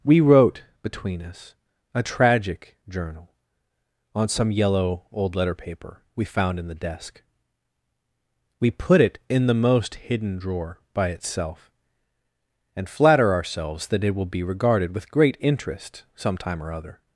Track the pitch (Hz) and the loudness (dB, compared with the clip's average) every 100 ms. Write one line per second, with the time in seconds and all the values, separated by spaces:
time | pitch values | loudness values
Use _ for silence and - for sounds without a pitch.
0 | 143 165 143 139 120 - - _ - - | 6 6 8 8 6 2 -20 _ -10 -8
1 | 101 87 85 87 - _ _ _ _ 120 | -8 -8 -10 -16 -20 _ _ _ _ -6
2 | 117 - 120 120 95 85 - _ - 92 | -6 2 4 4 0 -8 -12 _ -10 -8
3 | 82 80 87 _ _ _ _ _ _ _ | -8 -10 -18 _ _ _ _ _ _ _
4 | _ 107 107 - 110 104 101 98 92 90 | _ -4 -4 0 0 2 2 2 0 -4
5 | _ 107 98 90 90 85 - 85 - - | _ -4 -4 -2 -2 -4 -12 -14 -16 -20
6 | _ - 107 - 92 90 85 82 87 80 | _ -8 -4 -2 -2 -2 -8 -8 -10 -10
7 | - _ _ _ _ _ _ _ _ _ | -14 _ _ _ _ _ _ _ _ _
8 | _ _ _ _ _ _ 120 - - 180 | _ _ _ _ _ _ -4 -2 2 4
9 | 110 - _ 131 127 117 120 123 104 - | 4 0 _ 0 2 2 4 2 0 -12
10 | - 120 107 92 95 90 82 - _ - | -6 -4 -4 -6 -6 -6 -8 -12 _ -4
11 | 90 85 - - 82 80 _ _ _ _ | -4 -4 -8 -6 -6 -10 _ _ _ _
12 | _ _ _ _ _ _ _ - 95 - | _ _ _ _ _ _ _ -10 -10 4
13 | 151 151 110 90 85 - 78 80 - 104 | 6 6 4 2 -2 -8 -6 -8 -2 0
14 | 104 98 90 90 90 95 120 110 87 95 | 0 -2 -4 -4 -4 0 2 2 0 -6
15 | - 143 151 - 143 147 - - - - | -4 2 2 2 -2 0 -4 -10 -14 -20
16 | _ - 107 92 90 85 78 80 80 - | _ -6 -4 -4 -6 -6 -6 -8 -10 -18
17 | _ | _